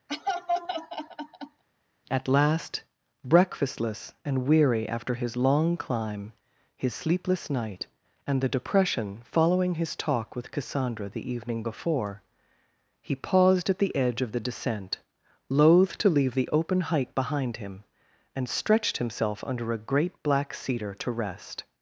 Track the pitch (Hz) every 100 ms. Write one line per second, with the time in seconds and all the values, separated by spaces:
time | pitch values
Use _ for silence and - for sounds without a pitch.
0 | _ 285 - 698 - 349 349 339 330 -
1 | 311 - 285 - 277 _ _ _ _ _
2 | _ 131 - 139 147 160 - - _ _
3 | _ _ 127 170 185 - 135 - 117 104
4 | - _ 151 135 127 156 143 113 113 117
5 | - 147 120 120 127 147 165 170 - 120
6 | 110 104 104 _ _ _ _ _ 127 -
7 | 156 180 - 185 - 135 110 92 - _
8 | _ _ - 135 127 131 - 196 185 -
9 | 104 104 - 165 165 185 180 160 165 -
10 | - 127 113 123 - - - 139 127 110
11 | 101 120 - 120 110 117 110 - 170 147
12 | 104 101 _ _ _ _ _ _ _ _
13 | - 139 - 185 185 185 - 180 196 139
14 | 127 113 120 117 113 - 131 107 92 -
15 | _ _ _ _ _ 139 151 175 190 -
16 | 196 147 131 123 - 156 170 185 160 160
17 | 127 - 123 147 127 110 98 95 - _
18 | _ _ _ - 127 - - 220 - -
19 | 120 - 107 104 - 123 117 113 110 139
20 | 180 _ 147 139 143 - - 120 101 98
21 | - 117 104 95 - - - _